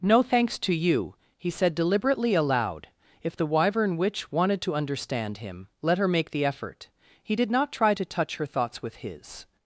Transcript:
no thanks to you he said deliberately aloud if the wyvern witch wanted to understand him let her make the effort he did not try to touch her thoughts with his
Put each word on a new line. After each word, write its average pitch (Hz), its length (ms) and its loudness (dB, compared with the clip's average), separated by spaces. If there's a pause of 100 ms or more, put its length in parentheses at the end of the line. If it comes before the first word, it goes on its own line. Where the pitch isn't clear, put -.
no 220 200 6
thanks 240 340 0
to - 160 -2
you 156 400 2 (240)
he 175 140 -4
said 175 240 0
deliberately 208 580 2
aloud 120 540 0 (340)
if 165 140 -4
the 165 100 0
wyvern 180 520 2
witch 190 340 -4
wanted 185 320 2
to 175 100 -2
understand 135 640 -4
him 95 300 -12 (160)
let 170 160 2
her 202 80 2
make 170 240 0
the 143 120 -2
effort - 460 -6 (340)
he 214 120 -2
did 214 160 0
not 262 200 0
try 214 220 2
to 196 120 -2
touch - 320 -4
her 151 100 -4
thoughts 123 340 -2
with - 240 -10
his - 400 -12 (200)